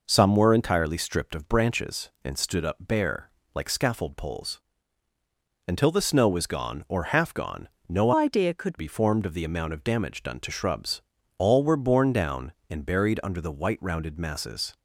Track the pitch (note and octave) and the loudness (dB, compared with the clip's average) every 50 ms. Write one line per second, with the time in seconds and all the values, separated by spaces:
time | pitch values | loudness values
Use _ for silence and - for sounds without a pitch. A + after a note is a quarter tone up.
0 | _ - - - G2+ G2 G#2 G#2 G#2+ A2+ A2+ A#2 A#2 - F#2+ E2+ E2 D#2 E2 E2+ | _ 2 4 6 6 6 6 6 6 6 6 4 4 2 0 0 2 0 -2 -4
1 | - - - E2+ - _ - D#2+ D2+ _ A2+ A#2 A2+ A#2+ - - - - - - | -6 -2 -4 -4 -4 _ -10 -10 -4 _ 2 2 2 2 0 -2 -6 -6 -8 -10
2 | - - _ _ _ C#2 C#2 - - - - F2 D#2 D#2 - _ F#2 - A2+ G#2+ | -12 -12 _ _ _ -8 -4 -4 -4 -2 -2 -2 -2 -2 -6 _ -6 -4 -2 0
3 | G2 D#2 G1+ - - _ _ _ _ _ _ D2 C#2+ - - - - B2 A2+ - | 0 -2 -2 -6 -10 _ _ _ _ _ _ -8 -4 -4 -2 0 0 -2 0 -2
4 | F2 D2 C#2+ - - D2 A#1 - - - - - _ _ _ _ _ _ _ _ | -6 -8 -6 -8 -8 -8 -8 -8 -8 -10 -12 -12 _ _ _ _ _ _ _ _
5 | _ _ _ _ _ _ _ _ _ _ _ _ _ - F2+ - C#3 D#3 E3 G3+ | _ _ _ _ _ _ _ _ _ _ _ _ _ -6 0 2 2 2 2 2
6 | - - - C#3 A#2+ G#2 F2+ F2 D#2+ - - C#2+ B1 A#1 A#1+ D2 - _ F#2+ F#2 | -2 2 4 6 6 6 4 2 -2 -2 -4 -4 -4 -6 -8 -10 -8 _ -4 -4
7 | E2 - - D#3 E3 - - - C2 G1+ G1+ G1+ G1+ - _ _ _ - E2+ F#2+ | -2 0 0 0 0 0 -6 -8 -8 -8 -10 -12 -14 -18 _ _ _ -4 0 2
8 | G#2+ A#2+ D4 D#4 D4+ C#4+ - A3 F#3 F3 E3+ - - G3 E3+ - - - - - | 4 4 4 4 2 2 2 0 0 0 -2 -4 -6 -6 -6 -6 -10 -8 -2 0
9 | A2 G#2+ G#2+ A2 G2+ F#2 D#2 F2 E2 D#2 E2+ E2+ D#2+ D#2+ D#2+ D2+ - A#2 A2+ A#2 | 2 2 2 2 0 -2 -4 -4 -4 -2 -2 -2 -2 -4 -6 -4 -2 -2 0 0
10 | F#2+ C#2 - - - B1+ B1 B1 - - - - - F#2+ D2+ G#1+ G1+ - - - | -2 -4 -8 -10 -10 -10 -10 -8 -10 -10 -8 -4 -2 -2 -2 -4 -6 -8 -8 -8
11 | _ _ _ _ _ _ _ - F#2 G2+ A#2+ C3+ C#3+ D3+ D#3+ D3 B2 B2+ B2 C3 | _ _ _ _ _ _ _ 0 4 4 6 6 4 2 0 2 2 2 4 4
12 | C3+ C3+ B2 A2 E2+ D2 C#2 B1+ B1+ - - _ _ _ D#2+ D#2 C#2 - F2+ F#2+ | 4 4 2 2 0 0 -4 -6 -8 -10 -14 _ _ _ -8 -8 -4 -2 0 2
13 | G2+ G#2+ A2 - - G2 F#2 F2 D#2 F2 D2 C#2 F2 G#2 A2+ - - F#2 E2 E2 | 2 2 0 0 -2 -4 -6 -4 -6 -6 -6 -2 -2 -2 -2 -2 -4 -4 -4 -4
14 | D#2 E2 D2+ D#2+ E2 D#2 D2 - - - - - - - - _ | -4 -6 -6 -6 -6 -6 -6 -6 -8 -10 -8 -8 -8 -10 -8 _